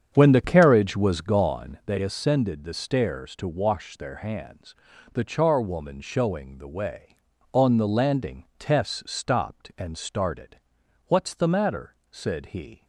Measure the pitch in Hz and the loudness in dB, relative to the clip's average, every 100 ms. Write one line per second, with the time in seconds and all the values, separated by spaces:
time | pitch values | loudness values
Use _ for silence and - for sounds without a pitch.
0 | _ - 143 131 - 175 160 113 98 101 | _ 6 8 8 6 6 8 6 4 0
1 | 101 82 78 101 85 62 60 - - 101 | 0 0 0 2 2 -2 -10 -14 -6 -4
2 | 98 - 147 147 104 76 76 82 - 131 | -4 -2 0 0 0 -4 -10 -12 -4 -2
3 | 107 67 65 - 95 82 107 104 - - | -2 -4 -12 -10 -8 -2 -2 -2 -8 -16
4 | 71 71 104 104 62 - - _ _ - | -14 -10 -8 -8 -10 -20 -20 _ _ -20
5 | - - 117 - 165 147 104 85 71 69 | -8 -6 -4 0 2 2 -2 -6 -8 -14
6 | - 131 120 78 67 67 69 82 101 - | -6 -2 -2 -4 -10 -16 -12 -8 -8 -8
7 | _ _ _ _ _ 131 131 117 107 107 | _ _ _ _ _ 2 4 4 4 2
8 | 139 139 76 65 - _ - 147 107 - | 2 0 -4 -12 -20 _ 0 0 0 -10
9 | - - - 120 - - - - 90 80 | -10 -10 -2 -2 -2 -12 -20 -12 -10 -10
10 | - 107 92 76 - - _ _ _ _ | -8 -4 -4 -4 -14 -20 _ _ _ _
11 | _ 180 - - 170 185 208 87 - _ | _ -2 -2 -4 0 0 -2 -4 -12 _
12 | _ - 113 80 - 95 71 - | _ -10 -6 -6 -8 -12 -12 -18